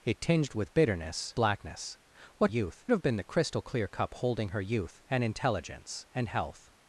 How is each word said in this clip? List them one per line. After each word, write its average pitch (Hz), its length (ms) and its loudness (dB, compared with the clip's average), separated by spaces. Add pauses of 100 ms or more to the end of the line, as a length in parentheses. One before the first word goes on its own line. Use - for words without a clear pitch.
It - 180 0
tinged 160 320 4
with 107 200 -2
bitterness 95 640 2
blackness 101 640 0 (400)
what 208 140 4
youth 110 440 -2
have 220 120 4
been 127 140 2
the 101 80 -2
crystal - 380 0
clear 110 260 -2
cup - 280 -4
holding 113 340 0
her 101 120 -2
youth 101 480 -2
and 127 120 2
intelligence - 920 -4
and 123 140 -2
health. 85 440 -6 (160)